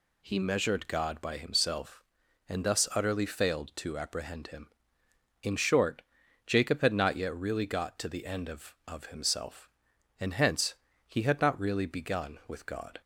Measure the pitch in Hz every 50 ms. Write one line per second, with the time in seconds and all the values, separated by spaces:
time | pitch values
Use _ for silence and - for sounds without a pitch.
0 | _ _ _ _ _ - - 98 95 92 95 101 - 113 101 - - - - 80
1 | 80 78 78 - - 82 78 76 76 - - - - 87 78 71 67 - - -
2 | _ _ _ _ _ _ _ _ _ - 95 95 87 104 104 - - - - 107
3 | 101 107 104 104 104 - - - 101 90 80 76 73 - _ - - 87 76 73
4 | 76 - - 85 78 78 85 80 73 - - 76 73 - _ _ _ _ _ _
5 | _ _ _ _ _ _ _ _ - 104 101 - - - 160 139 101 82 - -
6 | _ _ _ _ _ _ _ _ _ - - 117 123 - 147 - - 127 107 101
7 | 98 95 71 78 92 90 80 87 92 104 110 110 107 98 - 90 85 - _ -
8 | - 87 90 87 - - 95 92 87 80 80 82 - - - _ _ - 85 78
9 | - - - 78 78 - - - - - - - - _ _ _ _ _ _ _
10 | _ _ _ _ 92 92 90 113 147 117 80 - - - - _ _ _ _ _
11 | _ _ - 113 107 135 147 143 147 147 - - 98 101 101 98 95 85 82 90
12 | 80 - 95 90 76 71 76 - - - - - - - - - - - - -
13 | _